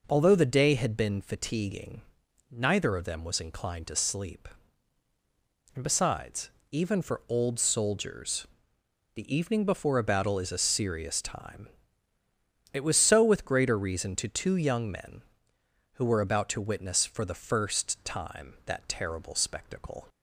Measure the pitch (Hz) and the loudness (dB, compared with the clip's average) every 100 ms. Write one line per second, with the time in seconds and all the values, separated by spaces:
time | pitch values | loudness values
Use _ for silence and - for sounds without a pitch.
0 | - 147 165 196 135 139 147 135 123 110 | 2 4 8 8 6 6 6 4 0 0
1 | 107 98 - 101 - 113 101 - - - | 0 -2 -4 -8 -4 -4 -4 -6 -12 -16
2 | - _ _ _ _ 117 127 196 156 92 | -18 _ _ _ _ -2 2 2 2 -2
3 | 90 80 82 - 82 - 92 85 85 78 | -4 -6 -4 -6 -6 -8 -8 -6 -6 -2
4 | - 98 95 - - - _ _ _ _ | -2 -2 -8 -10 -20 -20 _ _ _ _
5 | _ _ _ _ _ _ _ 131 127 - | _ _ _ _ _ _ _ -8 -2 2
6 | 175 92 64 - - _ _ 143 175 202 | 2 0 -6 -10 -10 _ _ -2 0 0
7 | - 120 - 120 120 120 - - 104 101 | 0 -6 0 0 2 2 0 2 0 -2
8 | - 60 - - - _ _ _ _ _ | -6 -10 -8 -8 -8 _ _ _ _ _
9 | _ - 101 139 170 220 202 190 147 131 | _ -12 -2 -2 0 0 0 0 2 2
10 | 110 98 98 98 90 - - - 101 82 | 2 2 2 0 -2 -2 0 0 0 -4
11 | 82 - - - - - 110 - _ _ | -4 -4 -6 -12 -14 -16 -20 -20 _ _
12 | _ _ _ _ _ _ _ 143 147 151 | _ _ _ _ _ _ _ -4 2 4
13 | - 220 226 202 - 131 131 107 98 92 | 8 8 8 4 4 2 4 2 0 -2
14 | 98 92 104 - 185 185 147 120 113 87 | -4 -4 -6 -2 0 0 2 0 -2 -8
15 | - - - _ _ _ _ _ _ - | -12 -18 -20 _ _ _ _ _ _ -2
16 | 123 110 101 107 101 - 104 101 92 87 | 2 2 2 0 0 -4 -2 -4 -2 -2
17 | - - 104 - - 117 104 - - - | -2 -4 -6 -8 -2 0 0 -2 -4 -8
18 | - - 82 - 67 - - - - - | -6 -8 -8 -12 -16 -14 -8 -8 -6 -6
19 | 90 82 - - - - - - - - | -4 -6 -6 -4 -4 -6 -12 -14 -12 -14
20 | - _ | -16 _